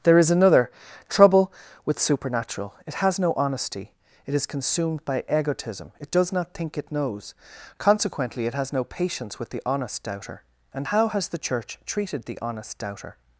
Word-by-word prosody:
There 165 -1 +8
is 170 0 +7
another 175 -9 +6 0.4
trouble 190 -1 +8 0.3
with 150 - -1
supernatural. 120 -8 -1
It 150 - -8
has 190 -1 +2
no 175 -3 +2
honesty; 140 -2 -3 0.3
it 140 - -6
is 145 -1 +2
consumed 160 +2 -1
by 135 -2 -2
egotism; 145 -9 -2
it 145 -1 -13
does 180 +1 +2
not 180 -1 -3
think 160 -3 -6
it 150 - -7
knows; 130 -9 -4 0.4
consequently 150 - +1
it 120 - -3
has 135 0 -3
no 130 -2 0
patience 170 - -5
with 120 - -8
the - - -7
honest 130 -4 -2
doubter. 100 0 -9 0.3
And 135 - -6
how 220 +2 +3
has 205 -4 -2
the 170 - -5
church 125 -6 -4
treated 190 - -4
the - - -8
honest 115 -2 -6
doubter? 100 0 -9
145 Hz, 175 wpm, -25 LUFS, 125-180 Hz, 0.4 s, There